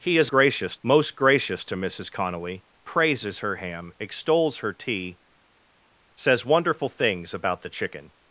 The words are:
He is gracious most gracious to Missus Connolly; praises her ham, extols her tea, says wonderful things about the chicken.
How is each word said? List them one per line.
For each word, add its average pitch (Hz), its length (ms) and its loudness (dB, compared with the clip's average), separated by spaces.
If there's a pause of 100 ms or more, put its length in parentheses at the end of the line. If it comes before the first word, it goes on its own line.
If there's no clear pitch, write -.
He 175 160 2
is 151 140 4
gracious 131 560 2
most 147 320 4
gracious 131 520 2
to 98 100 -6
Missus 95 340 -6
Connolly; 90 540 -6 (180)
praises 135 560 -2
her 101 240 -4
ham, 85 380 -10
extols 156 560 0
her 104 160 -4
tea, 92 460 -8 (960)
says 127 280 2
wonderful 156 440 2
things 92 440 -2
about 90 300 -2
the 90 80 -10
chicken. 76 400 -8 (200)